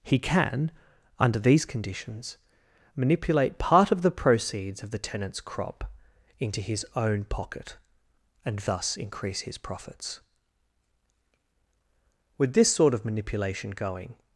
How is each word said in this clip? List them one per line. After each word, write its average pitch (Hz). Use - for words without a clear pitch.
He 131
can, 156
under 117
these 131
conditions, 110
manipulate 143
part 185
of 180
the 175
proceeds 101
of 104
the 107
tenant's 101
crop -
into 107
his 104
own 107
pocket, -
and 104
thus -
increase -
his -
profits. -
With 131
this 226
sort 147
of 110
manipulation 104
going 95